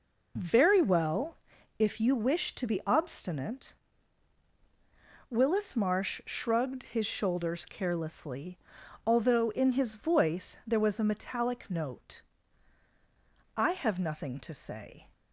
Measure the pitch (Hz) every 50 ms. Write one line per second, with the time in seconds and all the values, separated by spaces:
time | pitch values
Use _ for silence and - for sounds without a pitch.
0 | _ _ _ _ _ _ _ 214 185 165 - 233 294 370 415 392 302 196 185 170
1 | 160 156 156 190 269 330 - _ _ _ - - - _ _ _ 214 214 - -
2 | 220 247 277 240 208 254 302 359 - - - - 262 214 220 - - 196 220 294
3 | 359 - - - - 190 160 139 131 175 262 262 - - - _ _ _ _ _
4 | _ _ _ _ _ _ _ _ _ _ _ _ _ _ _ _ _ _ _ _
5 | - - - - - _ 247 220 262 285 339 415 403 - - 233 202 185 185 185
6 | 196 - - - _ - - - - 233 226 233 254 254 262 262 - - - 226
7 | 214 - - - 220 185 175 175 170 165 170 170 - - - - 190 180 175 170
8 | 160 156 - - - 160 123 139 147 180 180 _ _ - - - - - - -
9 | _ 220 233 233 208 247 240 233 226 233 - - 262 262 240 254 269 220 - -
10 | - 320 349 311 180 160 160 185 - - - - - 226 226 220 214 214 202 -
11 | 214 214 208 - - - - 240 240 247 247 240 - - 180 165 156 139 120 -
12 | _ - - - _ _ _ _ _ _ _ _ _ _ _ _ _ _ _ _
13 | _ _ _ _ _ _ _ _ _ _ _ - 214 302 370 - - 233 190 175
14 | 180 160 156 - - 135 123 - - - 147 - - - 117 110 - - - -
15 | - - _ _ _ _